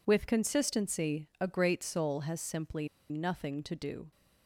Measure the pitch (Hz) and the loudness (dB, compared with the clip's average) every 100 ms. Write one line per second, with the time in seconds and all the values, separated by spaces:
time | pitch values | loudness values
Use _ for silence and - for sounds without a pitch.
0 | - 208 - 226 208 294 - 226 196 - | 6 4 4 2 4 2 2 0 0 0
1 | 156 151 151 _ 185 185 180 180 - 175 | 0 -2 -6 _ -2 2 2 2 -2 0
2 | 151 143 147 165 - 165 156 156 151 _ | 0 0 -2 -4 -4 -4 -4 -4 -6 _
3 | - 151 175 175 147 143 147 165 143 135 | -8 -4 -2 -2 -4 -6 -6 -6 -6 -8
4 | 156 _ _ _ | -12 _ _ _